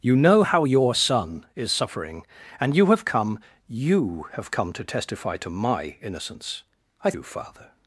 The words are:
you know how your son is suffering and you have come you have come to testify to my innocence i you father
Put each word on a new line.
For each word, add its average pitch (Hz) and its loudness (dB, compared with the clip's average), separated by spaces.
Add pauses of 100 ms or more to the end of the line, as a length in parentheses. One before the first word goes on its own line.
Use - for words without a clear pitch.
you 123 4
know 175 8
how 180 4
your 131 4
son 82 -2 (120)
is - -4
suffering 82 -6 (340)
and 139 0
you 190 6
have 220 4
come 107 -2 (320)
you 120 0
have - -10
come 95 -2
to - -10
testify 101 -6
to - -10
my 90 -4
innocence - -12 (400)
i 196 0
you - -10
father - -14 (180)